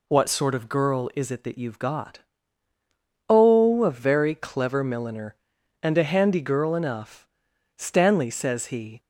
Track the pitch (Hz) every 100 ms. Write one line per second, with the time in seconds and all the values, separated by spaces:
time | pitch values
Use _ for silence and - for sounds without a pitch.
0 | _ 143 - - 139 127 113 139 139 131
1 | 123 - 135 123 123 - 120 110 127 151
2 | - - _ _ _ _ _ _ _ _
3 | _ _ - 220 226 226 226 233 208 123
4 | 135 147 151 156 - 135 127 139 135 120
5 | 117 110 107 _ _ _ _ _ 160 156
6 | 151 190 202 180 135 139 156 170 156 110
7 | 107 - _ _ _ _ _ _ - 185
8 | 185 202 120 - 139 120 - 123 110 113